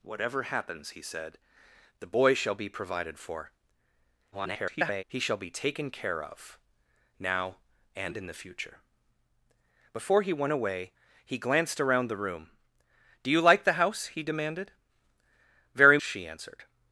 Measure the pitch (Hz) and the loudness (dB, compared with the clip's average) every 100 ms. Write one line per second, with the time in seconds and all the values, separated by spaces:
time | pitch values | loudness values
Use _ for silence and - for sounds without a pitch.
0 | - 107 117 135 117 123 - 82 73 - | -10 -4 -2 -2 -2 -4 -4 -12 -12 -14
1 | - 82 80 - _ _ - - _ _ | -10 -10 -10 -14 _ _ -20 -20 _ _
2 | 90 113 131 131 - 101 101 - 92 90 | -2 4 4 4 0 -4 -6 -8 -6 -4
3 | 82 76 - 82 76 _ _ _ _ _ | -6 -10 -10 -10 -10 _ _ _ _ _
4 | _ _ _ 98 98 101 95 - 165 98 | _ _ _ -8 -6 -4 -6 -2 -4 -4
5 | 95 127 - 107 90 - 143 143 143 - | -6 -6 -4 -4 -6 -4 -4 -4 -10 -6
6 | 101 82 76 - - - _ _ _ _ | -6 -6 -8 -14 -20 -20 _ _ _ _
7 | _ _ 92 92 92 92 _ _ _ - | _ _ -2 -2 -2 -10 _ _ _ -8
8 | 95 95 92 82 92 87 - - _ _ | -8 -6 -10 -12 -14 -12 -12 -12 _ _
9 | _ _ _ _ _ _ _ _ _ 113 | _ _ _ _ _ _ _ _ _ -12
10 | - 196 196 151 139 147 104 92 90 _ | 2 2 4 -2 0 0 0 -2 -8 _
11 | _ _ - 127 123 147 165 - 135 127 | _ _ -8 -6 2 2 2 0 2 2
12 | 120 101 101 82 80 _ _ _ _ _ | 2 -4 -4 -6 -12 _ _ _ _ _
13 | _ _ 131 165 170 202 - 170 175 - | _ _ 0 6 8 8 6 2 0 0
14 | - - 156 156 151 165 202 _ _ _ | -10 -8 -4 -4 -4 -8 -12 _ _ _
15 | _ _ _ _ _ _ _ 120 143 143 | _ _ _ _ _ _ _ 8 10 10
16 | - 101 85 80 - - - _ _ | 2 -8 -10 -12 -16 -18 -20 _ _